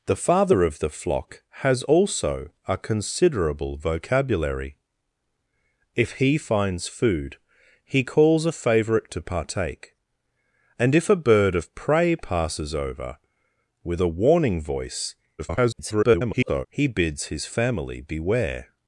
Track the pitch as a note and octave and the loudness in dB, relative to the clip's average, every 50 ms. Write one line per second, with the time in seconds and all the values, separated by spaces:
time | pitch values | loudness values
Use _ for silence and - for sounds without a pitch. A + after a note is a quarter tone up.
0 | _ - F#2+ - - - F3 F#3+ G3+ F3+ C#3 F#2+ F2 E2 D#2+ - - D2+ - - | _ -2 -2 0 2 2 4 4 4 4 4 4 4 2 0 -2 -6 -6 -6 -6
1 | - F2+ D2 C2 - _ - - _ _ - - - C3+ C3 B2 - - D3+ E3+ | -4 -2 -2 -2 -4 _ -20 -20 _ _ -14 -2 0 0 0 0 2 4 4 4
2 | G#3 G3 - - - D2+ C#2 C2+ C#2 D2+ _ _ _ - F#2+ - - - A2+ G#2+ | 4 2 0 -4 -2 -2 -2 -4 -8 -12 _ _ _ -4 -4 -4 -2 -2 -2 -2
3 | F#2+ - - - F3+ F3+ D3 G#2 E2+ D2+ D2 C#2+ C#2 C#2 C#2+ C#2+ - E2 E2 E2+ | -2 -4 -2 2 2 2 2 2 0 -2 -2 -4 -6 -6 -6 -4 -4 -2 -2 -2
4 | - - B2+ C3+ C#3 C3 A2 E2+ D2+ C#2+ C2+ C2+ C2+ C2+ - _ _ _ _ _ | -2 -2 -2 -2 0 0 -2 -2 0 -2 -4 -6 -8 -10 -12 _ _ _ _ _
5 | _ _ _ _ _ _ _ _ _ _ _ _ _ _ _ _ _ _ _ - | _ _ _ _ _ _ _ _ _ _ _ _ _ _ _ _ _ _ _ -2
6 | A#2 - - - C3 C3+ D3 D3+ - - A2+ G#2 G2+ G2 F2+ F2 - - - - | -2 -2 0 0 2 2 2 0 0 0 0 2 2 0 -2 -4 -6 -10 -4 0
7 | C3 A#2 F#2 D2+ C#2 C2+ - _ _ _ _ _ _ _ _ _ _ _ - C3+ | 0 0 0 0 -4 -8 -12 _ _ _ _ _ _ _ _ _ _ _ -2 -2
8 | B2 - - D3+ D#3 D#3+ D#3+ D#3+ D#3 E3 D3 - - A#2+ A2+ A2+ G#2+ A2 A2+ A2 | -2 0 2 4 4 6 4 2 0 -4 -6 -2 0 2 2 2 4 2 0 0
9 | - _ - - E2 - F2+ E2+ C#2 - - G#2 F2 C#2+ B1 _ - _ _ _ | 0 _ -10 -10 -8 -6 -6 -6 -6 -6 -6 -4 -4 -4 -6 _ -18 _ _ _
10 | _ _ _ _ _ _ _ _ _ _ _ _ _ _ _ - A#2 C3 C#3 E3+ | _ _ _ _ _ _ _ _ _ _ _ _ _ _ _ 0 2 4 4 4
11 | - - G#3 F3 D3+ A#2+ A2 G#2 G2+ G2 F2 F2 - _ _ - - - D3 E3 | 4 4 2 2 6 6 6 6 6 4 2 0 -4 _ _ -8 -2 0 2 2
12 | F3 F3 E3+ D#3+ - - F#2 E2+ E2 D#2 - - D#2 D2 D#2+ D2 C#2 C2+ B1 C2 | 4 2 0 -2 -2 -2 -2 0 0 -2 -4 -6 -6 -4 -4 -4 -4 -4 -6 -8
13 | B1+ B1 A#1 _ _ _ _ _ _ _ _ _ _ _ _ _ _ E2+ F2 E2 | -10 -10 -12 _ _ _ _ _ _ _ _ _ _ _ _ _ _ -6 0 0
14 | F2+ F2 D#2+ E2+ G#2 C3+ E3+ F3 D#3 A#2+ F#2 E2 D2+ D2 C#2 C2+ B1+ B1 - - | 0 0 0 2 4 4 4 4 4 0 0 -2 -4 -4 -6 -6 -6 -8 -10 -10
15 | - - - _ _ _ _ - D#2+ - - - B2 A#2+ A2+ - - - G#2+ G#2+ | -10 -10 -12 _ _ _ _ -12 -8 -6 0 0 0 0 0 -4 -10 -2 0 2
16 | G#2 A#2+ - E2+ B2+ A2+ - - - - D2 C2+ C2 _ - - D3 C#3 G#2+ F#2+ | 4 4 4 4 2 -2 -2 -2 -2 0 -2 -2 -4 _ -2 -2 -2 0 2 0
17 | E2+ D#2+ D2+ D2 - - - D2 - - - A#2 A#2 B2+ B2 E2+ C#2 B1+ B1+ B1 | 0 0 -2 -6 -8 -8 -8 -8 -8 -6 -4 -2 -2 -2 -2 -4 -6 -8 -10 -12
18 | D2 - D#2 D#2 D#2+ F#2 A2 B2+ A2 C#2+ B1+ B1 B1 _ _ _ _ | -10 -8 -8 -6 -2 -2 0 0 -2 -4 -6 -8 -12 _ _ _ _